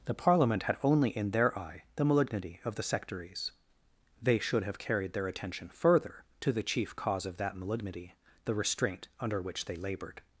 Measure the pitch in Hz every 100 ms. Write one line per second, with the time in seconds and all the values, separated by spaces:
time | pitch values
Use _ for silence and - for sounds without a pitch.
0 | - 117 - 180 123 107 - - 135 151
1 | 123 113 104 110 120 101 82 85 - -
2 | 147 143 135 107 90 87 120 107 - 113
3 | - 95 87 - - _ _ _ _ _
4 | _ _ 123 113 - 123 95 - - 107
5 | 92 104 95 - 95 - 90 - 170 175
6 | - - - _ 147 110 - - 104 -
7 | - 98 95 87 98 95 92 113 101 90
8 | 90 _ _ _ - 107 - - 117 90
9 | - _ 117 101 92 - - 87 98 95
10 | - - _ _